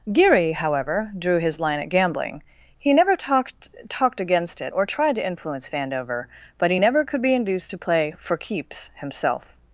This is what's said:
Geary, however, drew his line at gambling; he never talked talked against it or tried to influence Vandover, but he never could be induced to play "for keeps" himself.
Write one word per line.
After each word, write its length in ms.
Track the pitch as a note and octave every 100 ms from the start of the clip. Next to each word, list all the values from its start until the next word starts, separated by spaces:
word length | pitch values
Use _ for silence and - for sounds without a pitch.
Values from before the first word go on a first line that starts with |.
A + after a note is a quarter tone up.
| -
Geary, 400 | G#3 F#4+ A#3 E3
however, 600 | D#3 D#3 C#3+ C3 F3+ G#3+ G3
drew 180 | F3 F3
his 220 | E3 D#3
line 200 | D#3+ D3
at 100 | D#3
gambling; 520 | F3+ F3+ D3 - D3 - _ -
he 160 | _ C#4+
never 240 | C#4+ F#4
talked 600 | F#4+ - C4+ B3+ _ - - -
talked 320 | - B3+ B3+
against 400 | F3+ F3+ E3+ -
it 140 | C3+
or 120 | -
tried 320 | G3 - D4+ A#3
to 100 | F#3
influence 440 | F3 D#3+ C#3 -
Vandover, 540 | D3 C3+ C3 B2 A#2+ B2 - - _
but 140 | F3
he 80 | F#3
never 260 | G#3 C#4+
could 200 | D4 C#4
be 100 | C4
induced 380 | B3+ G#3 F#3 -
to 80 | F#3
play 360 | - E3 D3+ D#3
"for 180 | - E3
keeps" 540 | - G#3+ - - - -
himself. 580 | C#3+ - C#3+ B2 - _ _